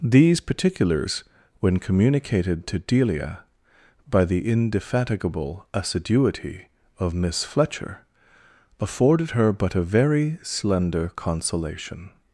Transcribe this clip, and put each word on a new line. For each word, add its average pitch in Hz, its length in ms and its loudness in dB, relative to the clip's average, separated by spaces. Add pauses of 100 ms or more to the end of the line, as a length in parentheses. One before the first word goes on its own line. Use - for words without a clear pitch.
These 151 380 6
particulars, 95 800 -2 (360)
when 92 180 2
communicated 95 880 0
to 98 120 -4
Delia 95 640 -2 (640)
by 95 160 4
the 90 240 0
indefatigable 104 1200 -2
assiduity 92 960 -2 (300)
of 87 160 -2
Miss 87 300 -2
Fletcher, - 640 -4 (720)
afforded 156 520 0
her 110 200 2
but 98 240 -2
a 90 60 2
very 147 600 0
slender 87 680 -2
consolation. 82 1000 -6 (220)